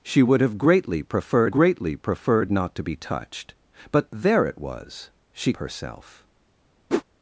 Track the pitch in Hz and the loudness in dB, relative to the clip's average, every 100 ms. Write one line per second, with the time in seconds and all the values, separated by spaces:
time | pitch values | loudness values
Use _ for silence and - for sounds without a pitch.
0 | - - 123 131 127 104 139 185 - 82 | 2 4 6 4 2 2 2 2 2 -6
1 | 71 101 - 123 113 117 175 180 82 71 | -2 -6 0 0 2 4 2 2 -4 -4
2 | - 90 - 110 98 98 90 - 82 76 | -4 -4 0 0 2 -2 -2 -6 -8 -8
3 | - 64 57 - - - _ - - 147 | -8 -8 -8 -16 -18 -20 _ -20 -2 -2
4 | - 107 175 220 76 73 69 60 - - | -2 -2 2 2 0 -4 -10 -10 -14 -18
5 | - _ _ - 131 - 73 - 64 55 | -20 _ _ -4 -2 -2 -8 -10 -12 -12
6 | - - _ _ _ _ _ _ _ - | -20 -20 _ _ _ _ _ _ _ -4
7 | - _ | -4 _